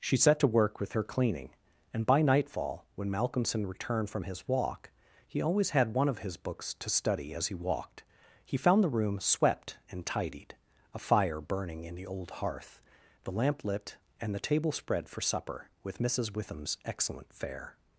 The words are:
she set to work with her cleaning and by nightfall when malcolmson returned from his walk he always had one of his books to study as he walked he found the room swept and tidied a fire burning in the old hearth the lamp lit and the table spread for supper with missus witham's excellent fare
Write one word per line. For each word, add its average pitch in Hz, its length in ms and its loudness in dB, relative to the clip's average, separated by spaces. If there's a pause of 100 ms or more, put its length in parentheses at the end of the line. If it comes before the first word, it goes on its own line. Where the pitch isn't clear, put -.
she - 140 2
set 151 220 8
to 139 80 6
work 107 320 4
with 101 140 -4
her 110 100 0
cleaning 90 500 0 (400)
and 113 140 0
by 147 160 6
nightfall 131 720 2
when 101 160 -2
malcolmson 113 540 0
returned 107 440 -2
from 101 140 -4
his 92 240 -8
walk 127 440 -2 (360)
he 147 140 -4
always 185 300 0
had 120 220 2
one 135 140 2
of 123 120 -2
his 92 180 -6
books - 380 -8
to - 120 -10
study 80 460 0
as 78 140 -4
he 101 60 -6
walked 85 500 -4 (420)
he - 100 -2
found 185 260 4
the 143 140 2
room 104 240 0
swept - 580 2 (140)
and 90 140 -6
tidied - 500 -4 (380)
a - 40 -8
fire 90 440 2
burning 85 420 -4
in 85 120 -8
the 92 100 -10
old 95 240 -8
hearth - 520 -8 (420)
the 95 80 -6
lamp 123 340 -2
lit 101 320 -4 (240)
and 104 120 -2
the 101 60 -4
table 151 320 0
spread - 380 -4
for - 120 -8
supper - 480 -4 (140)
with - 160 -8
missus 120 320 0
witham's 87 540 -6
excellent - 480 -6
fare 67 420 -8 (220)